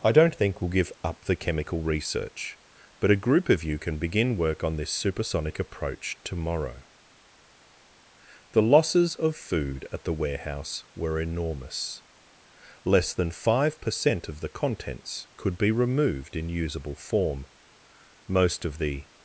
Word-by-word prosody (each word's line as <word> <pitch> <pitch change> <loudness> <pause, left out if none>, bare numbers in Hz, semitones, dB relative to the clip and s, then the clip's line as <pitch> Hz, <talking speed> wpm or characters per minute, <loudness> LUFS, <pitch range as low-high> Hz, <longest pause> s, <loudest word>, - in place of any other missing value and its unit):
I - - +7
don't 160 +2 +8
think 100 -8 0
we'll 90 - -1
give 90 0 +2
up - - -5
the - - +2
chemical 80 0 -2
research, 80 -1 -3 0.4
but 95 - +5
a 100 +1 +4
group 145 +9 +4
of 85 - +5
you 75 -1 -2
can 75 0 -5
begin 110 +10 +2
work 80 -4 0
on 80 0 0
this 75 -1 -4
supersonic 75 0 -1
approach - - -5
tomorrow." 80 -7 -4 1.7
The 110 - +7
losses 160 +7 +6
of 160 -1 0
food 70 - -3
at - - -7
the - - -1
warehouse 70 -2 -4
were 80 -1 -2
enormous. 80 -4 -4 0.8
Less - - +4
than 90 -2 0
five 135 - +2
percent - - +1
of 75 0 -10
the - - -4
contents - - -5
could 90 -2 -3
be 105 +1 +4
removed 125 - +1
in 80 +1 -4
usable 80 -3 -4
form. 70 0 -1 0.8
Most 90 -2 +3
of 80 0 -5
the 70 -2 -3
85 Hz, 145 wpm, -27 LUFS, 75-105 Hz, 1.7 s, don't